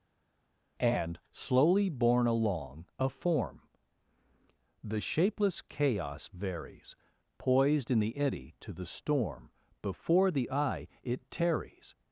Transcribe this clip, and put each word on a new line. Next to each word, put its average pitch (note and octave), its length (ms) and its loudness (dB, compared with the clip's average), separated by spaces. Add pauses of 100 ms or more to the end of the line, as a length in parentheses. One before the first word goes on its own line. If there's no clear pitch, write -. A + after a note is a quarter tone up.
(800)
And, F2 380 0 (140)
slowly F3 580 2
borne A#2+ 380 2
along, E2+ 580 -2 (140)
a C3+ 100 0
form C#3+ 520 -2 (1200)
The G#2+ 180 -2
shapeless G3 600 0
chaos F2 720 -2
varies; E2+ 640 -6 (460)
Poised C3+ 500 2
in B2 80 4
the G#2+ 180 2
eddy G2 440 -2
to F#2+ 140 -8
the F2 120 -4
storm, A2 640 -4 (320)
Before F3+ 480 2
the C#3 220 0
eye B2 360 -2 (140)
it - 300 -6
tarries. - 640 -2 (160)